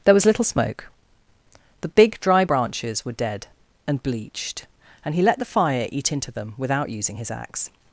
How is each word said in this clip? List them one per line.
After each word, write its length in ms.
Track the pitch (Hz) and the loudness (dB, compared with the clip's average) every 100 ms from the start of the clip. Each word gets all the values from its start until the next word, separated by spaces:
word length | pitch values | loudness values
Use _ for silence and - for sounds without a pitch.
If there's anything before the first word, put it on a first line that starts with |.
There 80 | - | 6
was 120 | 202 | 6
little 200 | 208 220 | 6 2
smoke; 440 | 233 - 113 - - _ _ _ _ _ _ _ _ _ | 0 0 -2 -6 -16 _ _ _ _ _ _ _ _ _
the 60 | 156 | 0
big 320 | - 220 - | 6 6 4
dry 260 | 190 185 | 2 4
branches 600 | 185 135 113 - 117 107 | 4 0 0 -4 -8 -8
were 80 | 123 | -8
dead 340 | 113 117 104 - _ _ _ - | -6 -6 -6 -14 _ _ _ -4
and 160 | 139 | -2
bleached 640 | 139 117 110 - - - - _ _ _ | -2 -4 -8 -12 -10 -12 -16 _ _ _
and 100 | 147 | -4
he 80 | 165 | 2
let 160 | 180 208 | 2 2
the 60 | |
fire 420 | 254 220 160 131 113 | -2 0 2 0 -2
eat 220 | 139 - | -4 -4
into 180 | 143 - | -6 -6
them 240 | 113 107 107 | -10 -12 -8
without 340 | 131 139 147 | -4 -2 -4
using 260 | 107 104 104 | -6 -6 -8
his 140 | 110 | -10
axe. 400 | 113 117 - - _ _ | -10 -10 -12 -12 _ _